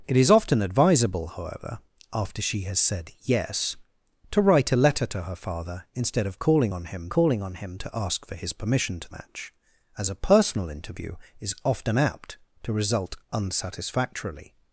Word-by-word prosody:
It 130 - +2
is 130 +6 +7
often 215 - +6
advisable, 100 - +4
however, - - -10 0.3
after 110 -1 -4
she 105 0 -1
has 95 0 -1
said 85 -2 +1
"yes," - - 0 0.6
to 205 - +4
write 190 -10 +5
a 125 -1 +4
letter 145 -3 +4
to 100 -5 -7
her 95 +1 -8
father 85 +1 -8
instead 120 -2 -1
of 95 -2 -7
calling 150 -10 +3
on 90 -2 -7
him 85 -1 -10
calling 155 -11 +3
on 95 -2 -8
him 95 -1 -11
to 110 - -9
ask 95 -5 -2
for - - -11
his - - -5
permission 110 -5 -1
to - - -13
match, - - -13 0.5
as 100 -2 -1
a 100 - -7
personal 195 - +4
interview 75 0 -11 0.2
is - - -4
often - - 0
apt - - -1 0.2
to - - -5
result 105 -2 -1 0.2
unsatisfactorily. 100 -5 -4
105 Hz, 170 wpm, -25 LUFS, 90-130 Hz, 0.6 s, is